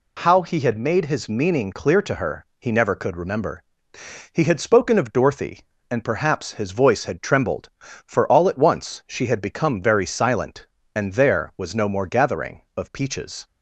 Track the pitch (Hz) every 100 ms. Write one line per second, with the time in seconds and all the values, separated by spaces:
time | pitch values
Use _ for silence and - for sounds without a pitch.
0 | _ - 170 185 170 170 127 107 127 180
1 | 147 143 - 110 170 160 95 - 139 185
2 | - 90 85 73 _ _ 123 110 107 92
3 | 104 85 87 107 90 69 _ _ _ -
4 | - - - - 160 165 - 240 254 214
5 | 120 131 135 135 - - _ _ _ 120
6 | 117 107 151 147 - - 98 101 135 107
7 | - 87 - 139 107 73 - _ - -
8 | _ - 110 139 185 135 156 85 - -
9 | _ - 113 113 98 - 160 107 104 107
10 | 90 - 120 113 80 - - _ _ 107
11 | 101 101 139 90 73 - 90 110 104 98
12 | 95 117 139 87 64 82 _ - 95 -
13 | 139 - - - - _